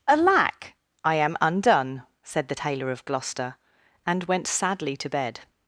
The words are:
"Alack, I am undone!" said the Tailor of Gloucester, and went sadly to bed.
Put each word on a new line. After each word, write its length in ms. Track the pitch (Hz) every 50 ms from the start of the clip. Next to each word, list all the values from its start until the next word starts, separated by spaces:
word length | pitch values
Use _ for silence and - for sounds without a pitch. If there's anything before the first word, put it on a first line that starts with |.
| _
"Alack, 680 | - 294 302 339 370 392 381 147 - - _ - - _ _ _ _ _ _ -
I 120 | 160 160
am 220 | 156 151 151 170 -
undone!" 600 | 160 160 170 196 190 240 208 143 131 131 135 131 - _ _ _ _
said 240 | - - 160 143
the 80 | 139
Tailor 380 | 143 - - 151 139 135 131 131
of 140 | 127 123 _
Gloucester, 520 | - 139 127 - - - - 127 127 131 _ _ _ _ _ _ _ _ _ _
and 180 | 175 175 185 180
went 220 | 170 185 185 -
sadly 500 | - - - 196 185 196 190 156 143 139
to 120 | - - 143
bed. 320 | 147 143 131 117 110 - - _ _ _ _